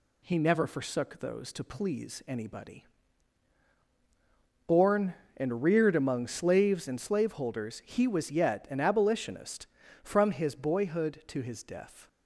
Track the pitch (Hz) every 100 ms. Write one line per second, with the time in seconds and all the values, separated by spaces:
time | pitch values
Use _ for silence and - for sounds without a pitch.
0 | _ _ - 175 156 160 - - - -
1 | 139 - 123 113 - - - - 202 120
2 | 117 - - 127 107 107 104 - _ _
3 | _ _ _ _ _ _ _ _ _ _
4 | _ _ _ _ _ _ - 170 196 208
5 | 190 - _ - 131 117 151 220 220 165
6 | 135 123 123 - 175 185 202 185 139 127
7 | - 208 220 147 123 110 107 - - -
8 | 254 180 147 147 156 104 - 135 160 214
9 | 208 220 - 95 - - - _ - -
10 | - 202 208 143 156 131 147 185 196 165
11 | 156 147 - 143 120 113 - 87 - -
12 | - _